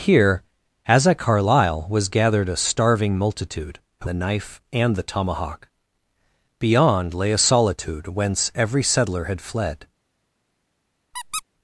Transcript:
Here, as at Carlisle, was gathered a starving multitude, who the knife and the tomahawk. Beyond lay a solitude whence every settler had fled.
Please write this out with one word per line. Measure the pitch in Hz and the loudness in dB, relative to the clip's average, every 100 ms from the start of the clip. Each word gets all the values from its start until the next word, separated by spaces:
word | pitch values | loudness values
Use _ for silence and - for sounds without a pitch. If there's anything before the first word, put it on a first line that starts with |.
Here, | - 165 98 92 _ _ _ _ - | 4 4 4 2 _ _ _ _ 2
as | 123 | 4
at | 156 170 | 4 2
Carlisle, | - 107 101 139 92 80 82 | 2 2 4 4 2 -2 -4
was | 107 95 | -2 0
gathered | 107 113 107 92 | 0 2 2 -2
a | 82 | -4
starving | - - 117 113 104 95 | -4 0 2 2 0 0
multitude, | 104 - 90 - 76 - _ _ | -2 -4 -8 -8 -12 -16 _ _
who | - | -8
the | |
knife | 90 90 104 - - _ | -4 -2 -4 -6 -20 _
and | 120 120 95 | -2 0 -2
the | |
tomahawk. | - 101 92 85 80 80 _ _ _ _ _ _ _ _ _ _ | -4 -6 -4 -4 -8 -10 _ _ _ _ _ _ _ _ _ _
Beyond | 110 117 156 95 87 | 2 4 4 2 -2
lay | 87 101 | -2 -2
a | 107 | 0
solitude | - 123 110 90 - 78 80 | 2 4 2 0 -8 -10 -8
whence | 92 101 95 - | -4 -2 -2 -4
every | - 110 139 | -2 -2 0
settler | 127 - 110 90 | 0 0 0 -2
had | 82 92 | -4 -8
fled. | - 117 90 71 - _ _ _ _ _ _ _ _ _ _ _ _ 960 - 1077 _ _ | -6 -4 -4 -6 -18 _ _ _ _ _ _ _ _ _ _ _ _ -18 -10 -10 _ _